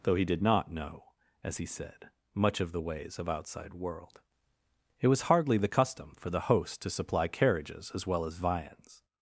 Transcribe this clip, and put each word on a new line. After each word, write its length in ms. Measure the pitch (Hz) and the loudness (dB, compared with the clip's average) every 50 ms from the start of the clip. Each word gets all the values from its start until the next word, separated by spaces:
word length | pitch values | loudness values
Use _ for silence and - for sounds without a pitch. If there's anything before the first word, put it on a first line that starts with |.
| - | 4
Though 120 | - 92 | 4 4
he 100 | 92 95 | 4 4
did 180 | 87 87 80 | 2 0 2
not 300 | 98 110 110 95 - - | 4 4 4 4 2 -2
know, 400 | 82 80 76 71 80 80 - - _ _ _ _ _ _ - | -8 -8 -8 -8 -12 -16 -18 -20 _ _ _ _ _ _ -10
as 140 | - 76 | -8 -6
he 80 | - 87 | -6 -8
said, 440 | - - - 82 - - _ - - _ _ _ _ _ | -10 -8 -10 -12 -12 -12 _ -20 -20 _ _ _ _ _
much 260 | 101 101 104 - - | 2 2 2 2 0
of 120 | 95 85 | -4 -4
the 100 | 87 85 | -4 -6
ways 380 | 80 82 78 78 - 82 - - | -4 -4 -6 -6 -8 -10 -10 -8
of 80 | 87 | -4
outside 460 | 85 80 78 - - - 80 80 80 82 | -4 -4 -4 -6 -10 -12 -12 -12 -14 -10
world, 480 | 87 90 87 82 82 87 - _ - _ _ _ _ _ _ _ _ _ _ _ _ _ _ _ _ | -8 -8 -8 -8 -8 -14 -18 _ -20 _ _ _ _ _ _ _ _ _ _ _ _ _ _ _ _
it 80 | - | 4
was 140 | 127 135 131 | 4 4 4
hardly 360 | - - 165 170 160 139 117 | 6 4 4 4 6 4 4
the 100 | 104 98 | 4 4
custom 480 | 101 - - 131 - - - 76 76 - | 2 4 2 2 2 0 -12 -14 -16 -18
for 140 | - - 90 | -10 -6 -2
the 120 | 87 85 | -2 -2
host 400 | - - 123 87 78 - - - | 4 4 4 4 4 -2 -10 -8
to 80 | - 95 | -8 -6
supply 380 | - - 87 - - 85 85 87 | -4 -6 -4 0 0 0 0 0
carriages 640 | - - 135 131 98 80 73 - - - - - - | 0 2 2 4 4 2 -4 -8 -14 -14 -14 -10 -10
as 120 | 95 - | -8 -4
well 180 | 95 90 85 82 | -2 -2 -2 -2
as 120 | 80 82 | -4 -6
viands. 680 | 85 90 87 87 85 76 - - _ _ - - - _ _ _ _ | -2 0 0 0 0 -4 -10 -18 _ _ -20 -20 -20 _ _ _ _